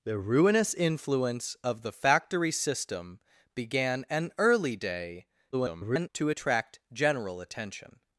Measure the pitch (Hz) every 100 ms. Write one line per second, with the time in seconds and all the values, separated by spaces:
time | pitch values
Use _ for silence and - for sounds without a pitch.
0 | - 107 98 131 190 214 214 - 170 160
1 | - 135 123 120 - - 127 113 110 -
2 | - 151 - 185 165 - - 131 - 92
3 | 90 90 _ _ _ - 113 131 131 127
4 | - 151 165 - 220 240 151 110 101 87
5 | 87 87 _ _ _ 131 123 82 101 143
6 | 175 - 151 151 - 117 - - _ 117
7 | 147 139 101 90 87 - 104 - - -
8 | _